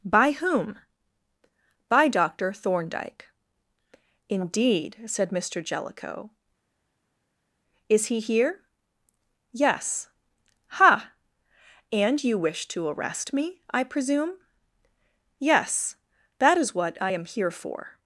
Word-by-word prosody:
"By 215 +8 +5
whom?" 330 +5 -2 1.1
"By 300 +2 +6
Doctor 190 -7 0
Thorndyke." 185 -4 -5 1.0
"Indeed," 215 +2 -1
said 200 -4 -2
Mister 180 -1 -4
Jellicoe. 175 +5 -8 1.6
"Is 215 0 +4
he 235 -2 -2
here?" 245 - 0 0.9
"Yes." 285 +4 0 0.7
"Ha! 380 -1 +8 0.8
And 220 +7 +2
you 235 -5 +1
wish 160 -3 -3
to 170 -4 -4
arrest 205 - -5
me, 330 +6 -3
I 250 +1 +1
presume?" 290 +6 -2 1.0
"Yes. 300 +2 +2 0.4
That 295 +6 +6
is 260 - -1
what 170 -2 -3
I 190 0 0
am 175 -3 -4
here 175 -1 -3
for." 180 - -11
220 Hz, 100 wpm, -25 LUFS, 185-285 Hz, 1.6 s, Ha